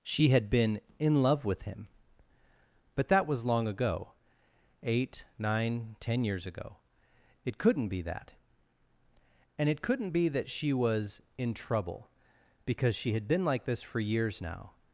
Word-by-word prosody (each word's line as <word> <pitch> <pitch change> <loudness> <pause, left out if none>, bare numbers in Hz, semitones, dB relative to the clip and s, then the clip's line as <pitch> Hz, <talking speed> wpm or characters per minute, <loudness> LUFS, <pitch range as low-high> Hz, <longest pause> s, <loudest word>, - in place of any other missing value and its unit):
She 155 0 +4
had 125 -6 +5
been 110 -3 +3 0.2
in 150 -2 +5
love 145 0 +4
with 95 -1 -2
him. 105 +1 -10 1.1
But 135 - 0
that 195 -3 +6
was 135 -6 -1
long 115 -2 +2
ago 105 -2 -2 0.7
eight, 120 +3 -1
nine, 110 +1 -1
ten 120 +1 0
years 95 -4 -2
ago. 90 - -11 0.7
It - - -5
couldn't 210 - +4
be 95 -2 -4
that. 85 -1 -8 1.3
And 150 0 +3
it 150 0 -1
couldn't 245 -5 0
be 170 0 +3
that 140 -3 -2
she 145 +2 0
was 110 -5 0 0.2
"in 120 -3 -2
trouble," 105 -5 -4 0.6
because 125 -2 +1
she 115 +3 -1
had 110 -2 -2
been 175 +4 +2
like 135 -5 +1
this 120 -2 -1
for 115 - -4
years 110 -1 0
now. 85 -4 -10
115 Hz, 155 wpm, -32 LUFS, 105-140 Hz, 1.3 s, that